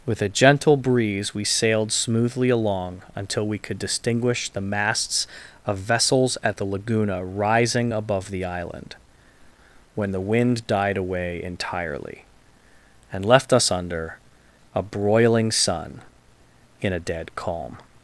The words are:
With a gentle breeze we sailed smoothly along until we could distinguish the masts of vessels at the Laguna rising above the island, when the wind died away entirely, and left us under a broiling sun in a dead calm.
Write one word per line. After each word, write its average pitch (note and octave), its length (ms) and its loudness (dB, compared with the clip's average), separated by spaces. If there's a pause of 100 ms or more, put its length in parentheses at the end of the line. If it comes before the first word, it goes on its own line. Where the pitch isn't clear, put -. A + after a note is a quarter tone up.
With G#2+ 180 0
a G#2 60 0
gentle C#3+ 480 6
breeze A#2 580 2
we G#2 80 -2
sailed A2 480 2
smoothly A#2+ 580 0
along F#2+ 540 -2 (120)
until G2+ 300 -4
we G#2+ 140 -4
could - 180 -8
distinguish A#2 720 -2
the G2+ 120 -6
masts G#2 640 -2 (400)
of G2+ 100 -2
vessels A#2 680 2
at G#2+ 140 0
the - 60 -4
Laguna G2+ 600 -2
rising A2+ 680 2
above G#2 400 -4
the F#2 140 -4
island, F2 500 -8 (1000)
when G2+ 160 -2
the F#2+ 100 -2
wind A#2 440 2
died G2+ 300 2
away F2+ 480 -4
entirely, E2+ 800 -8 (880)
and G2 140 -6
left B2 260 6
us B2 180 4
under F2 460 -4 (580)
a G2+ 80 0
broiling A2+ 680 4
sun D2+ 500 -2 (800)
in F#2+ 140 0
a F2 60 -2
dead E2+ 360 -8
calm. E2 400 -8 (280)